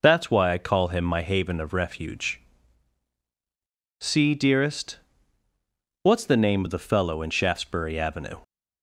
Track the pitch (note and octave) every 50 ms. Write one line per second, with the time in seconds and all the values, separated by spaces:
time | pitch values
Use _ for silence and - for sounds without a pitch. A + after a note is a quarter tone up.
0 | - D3+ E3 E3+ - - A#2+ G2+ F#2 F2+ F2 F2+ - - G#2 F#2+ F2+ F2 F2+ F2
1 | F2 F2 E2+ E2+ E2 E2+ G2 F#2+ F2 F2+ F2 D#2+ D#2 D2+ - F#2 F2 - - -
2 | E2+ D#2 - - - - - - _ _ _ _ _ _ _ _ _ _ _ _
3 | _ _ _ _ _ _ _ _ _ _ _ _ _ _ _ _ _ _ _ _
4 | - - - D#3 D3 D3 D3+ C#3 C3+ C3+ C3+ C3+ C#3 D3+ D3 - - - - -
5 | _ _ _ _ _ _ _ _ _ _ _ _ _ _ _ _ _ _ _ _
6 | _ F#3 A3+ A3+ - - C#3+ A2+ G#2+ G#2 G2+ G2 F#2 E2 F#2 F2 - - A2+ G2+
7 | F#2 E2+ D#2+ D#2 D#2+ E2 - - G2 F#2 E2+ - - _ - E2+ E2 D#2+ D#2+ D#2+
8 | D#2+ D#2 - E2 C#2+ - - - - _ _ _ _ _ _ _